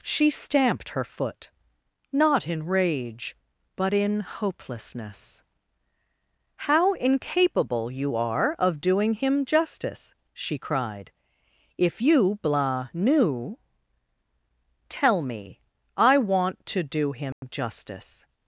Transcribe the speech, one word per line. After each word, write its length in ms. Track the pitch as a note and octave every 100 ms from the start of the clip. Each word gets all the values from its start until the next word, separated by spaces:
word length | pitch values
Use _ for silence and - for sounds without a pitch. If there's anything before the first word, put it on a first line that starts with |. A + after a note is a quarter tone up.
She 260 | - - D4+
stamped 600 | - - C#4 C4 C#3 -
her 140 | C3+
foot, 480 | B2+ - B2 - - _ _ _ _ _ _
not 360 | C#4 D#4 C#4 -
in 180 | D#3+
rage, 720 | D#3+ F#3+ F#3 C#3+ A#2+ A2+ - - _ _ _
but 180 | - F#3+
in 280 | G3+ G3+ G#3
hopelessness. 1200 | F#3+ - G3+ - - A#2 - B2 G#2+ G2+ - - _ _ _ _ _ _ _ _ _ _ _
"How 380 | _ - D#4 F#4
incapable 1000 | F#4+ B3+ C4+ - F4 F4+ G3 C3+ A#2+ A#2
you 240 | C3 C#3+
are 380 | A2+ A#2 A#2 A3+
of 280 | E4 F#3 D#3
doing 320 | F3+ F#3+ G#3+
him 320 | A3 C4+ C#4
justice!" 720 | C4+ D#4 E4 - A#2+ - - _ _
she 240 | - - D3
cried. 540 | - C#3 A#2 G2+ G2 _ _ _ _ _ _ -
"If 240 | E3+ -
you 380 | B3+ D#4 F#3+ G#3
blah 480 | D3+ D3 C3+ B2+ B2+
knew" 680 | E3 G#3 D#4 F#3 B2 B2+ A#3 _ _ _ _ _ _ _ _ _ _ _ _ _
"Tell 320 | - C4 G3
me. 380 | C3+ A2+ G2 - _ _ _ -
I 200 | A#3 C#4
want 480 | G3+ F#3+ F3+ - -
to 180 | F#3+
do 260 | D3+ D#3 D3
him 380 | B2 C3+ - B2+
justice." 720 | - A#2+ - - G2 - - _ _